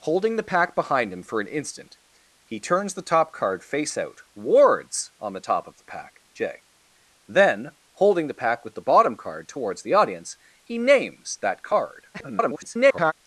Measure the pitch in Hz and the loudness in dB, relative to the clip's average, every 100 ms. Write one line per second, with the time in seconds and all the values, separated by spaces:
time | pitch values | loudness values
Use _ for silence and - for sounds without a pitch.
0 | - 175 220 226 214 180 175 - 156 135 | 0 0 0 -2 -2 0 0 -2 0 0
1 | 110 90 - 110 101 147 131 - - - | 0 -6 -6 -6 -4 -6 -8 -14 -20 -20
2 | _ _ _ _ _ 139 - 175 202 185 | _ _ _ _ _ -12 -2 -2 -2 -10
3 | - 165 156 - 104 92 - 143 151 110 | 0 2 2 -2 -2 -2 -4 -4 -4 -6
4 | 78 - - 104 110 240 269 95 64 - | -8 -10 -20 -10 4 6 6 4 -2 -8
5 | - _ 107 95 - 92 - - - 82 | -8 _ -10 -8 -2 -2 -2 -20 -16 -16
6 | 76 _ _ - 110 - _ _ _ _ | -16 _ _ -8 -8 -8 _ _ _ _
7 | _ _ - 117 196 104 139 _ _ - | _ _ -2 4 4 2 -8 _ _ 2
8 | 202 175 151 - 120 117 110 107 123 175 | 4 4 -2 -4 -2 -2 -6 -8 4 4
9 | 220 107 101 80 85 147 110 90 104 185 | 4 -2 -10 -12 -12 -8 -6 -6 0 2
10 | 170 87 - - _ _ - 233 240 269 | 2 -2 -14 -20 _ _ -10 -4 2 2
11 | 123 - - - 101 92 - 208 107 - | 2 -10 -14 -4 -4 -4 -2 -2 -2 -10
12 | _ - 139 202 247 - - 226 269 208 | _ -16 -8 -4 -4 -4 -10 2 2 4
13 | 160 - | -2 0